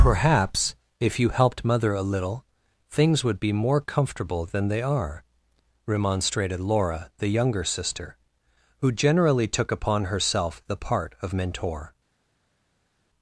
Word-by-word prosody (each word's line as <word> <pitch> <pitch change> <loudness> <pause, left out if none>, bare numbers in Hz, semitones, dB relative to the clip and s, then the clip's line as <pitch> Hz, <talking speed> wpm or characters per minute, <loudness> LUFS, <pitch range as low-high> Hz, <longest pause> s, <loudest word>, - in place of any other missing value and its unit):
"Perhaps, - - +4 0.2
if - - 0
you 120 -2 +4
helped 125 0 +2
mother 115 -3 +2
a 100 - -2
little 95 +5 -3 0.5
things 150 -2 +4
would 110 -6 0
be 105 +1 0
more 120 +8 +2
comfortable 130 - -3
than 100 +2 -2
they 105 +3 -1
are," 125 - -2 0.6
remonstrated 95 -2 0
Laura, 95 -4 -1
the 105 - -2
younger 115 -2 +1
sister, - - -3 0.6
who 135 - +2
generally 145 - +4
took - - -1
upon 105 -1 -1
herself 90 -3 0
the - - -5
part - - -3
of 100 -1 -5
Mentor. 90 -4 -5
105 Hz, 130 wpm, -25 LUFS, 95-125 Hz, 0.6 s, Perhaps